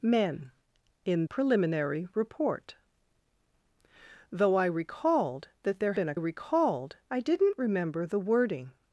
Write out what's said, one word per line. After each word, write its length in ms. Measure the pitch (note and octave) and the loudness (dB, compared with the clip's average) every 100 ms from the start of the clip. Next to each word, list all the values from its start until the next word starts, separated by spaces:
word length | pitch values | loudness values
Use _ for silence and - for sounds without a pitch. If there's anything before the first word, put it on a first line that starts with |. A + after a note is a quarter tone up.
men 500 | A3+ A#3 F#3+ - C3 _ _ _ _ _ | 2 2 2 -2 -12 _ _ _ _ _
in 220 | - F3 D#3+ | -2 0 0
preliminary 800 | - C4+ A3 E3+ D#3+ C#3+ D3 F3+ | 0 2 2 2 0 -2 -4 -4
report." 640 | G#3+ A3+ - D4 D3+ - - _ _ _ _ _ _ _ _ _ _ _ - - - _ | -4 -4 -2 -2 -2 -10 -20 _ _ _ _ _ _ _ _ _ _ _ -20 -20 -20 _
Though 240 | F3 G3+ F#3+ | 2 4 4
I 100 | F#3 | 2
recalled 840 | E3 E3 - D#4+ D#4+ D#3 C3 - _ | 0 -6 -2 2 2 0 -6 -14 _
that 160 | G3 G3 | -4 -2
there 140 | G#3 | -2
been 140 | G3+ D#3+ | 0 -2
a 60 | |
recalled, 840 | D3 E3 - - E4 D4+ C#3 C3+ - _ | -2 -4 -6 -2 2 2 0 -6 -16 _
I 80 | B3+ | -4
didn't 380 | A#3+ F4 G4 G4+ | 0 2 2 2
remember 480 | A#3+ F#3+ E3+ D#3+ | 0 0 0 -2
the 140 | E3+ G#3 | -2 -2
wording. 520 | F#3+ A#3 A#3+ D3 C3 _ _ | 2 2 2 -2 -10 _ _